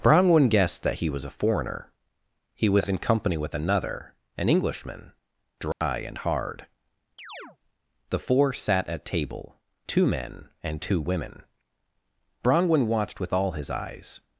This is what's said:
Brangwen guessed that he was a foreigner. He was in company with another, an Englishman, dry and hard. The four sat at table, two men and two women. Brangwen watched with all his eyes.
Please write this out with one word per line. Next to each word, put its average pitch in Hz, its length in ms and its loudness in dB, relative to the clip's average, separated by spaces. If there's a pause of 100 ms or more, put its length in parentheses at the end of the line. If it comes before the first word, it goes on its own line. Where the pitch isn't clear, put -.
Brangwen 160 480 6
guessed 101 320 4
that - 140 0
he - 160 -2
was 69 160 -4
a 69 40 -8
foreigner. 64 600 -2 (640)
He 107 160 2
was 98 180 4
in 95 100 0
company 101 380 0
with 76 180 -4
another, 87 600 -2 (240)
an 90 100 0
Englishman, 110 640 -2 (460)
dry 78 400 -4
and 55 200 -10
hard. 62 480 -4 (1400)
The 87 100 -4
four 135 320 2
sat 92 360 0
at 82 160 -6
table, 69 520 -4 (320)
two 180 180 2
men 60 440 -4 (120)
and 78 180 -4
two 95 200 0
women. 76 420 -4 (1000)
Brangwen 156 420 4
watched 107 340 -2
with 92 140 -2
all 95 180 0
his 73 200 -4
eyes. - 480 -8 (200)